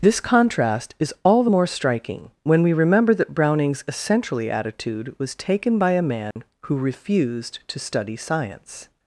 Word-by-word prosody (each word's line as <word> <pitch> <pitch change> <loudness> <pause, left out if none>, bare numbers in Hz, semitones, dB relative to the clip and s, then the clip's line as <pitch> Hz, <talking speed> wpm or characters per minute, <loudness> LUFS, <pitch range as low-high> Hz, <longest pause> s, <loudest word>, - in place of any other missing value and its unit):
This 210 +4 +5
contrast 220 - +2
is 155 -1 -3
all 210 +7 +6
the 235 - +3
more 180 -3 +4
striking 125 -8 -4
when 160 +3 +4
we 170 - +4
remember 195 +8 +5
that 195 - -3
Browning's 150 -3 +1
essentially 175 - -2
attitude 110 +1 -6
was 135 -2 -5
taken 205 +3 -1
by 180 -1 +3
a 180 -1 +2
man 110 -5 -5 0.2
who 145 - -2
refused 130 - -2
to - - -8
study 110 +1 -5
science. 145 -4 -7
155 Hz, 160 wpm, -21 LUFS, 120-195 Hz, 0.2 s, all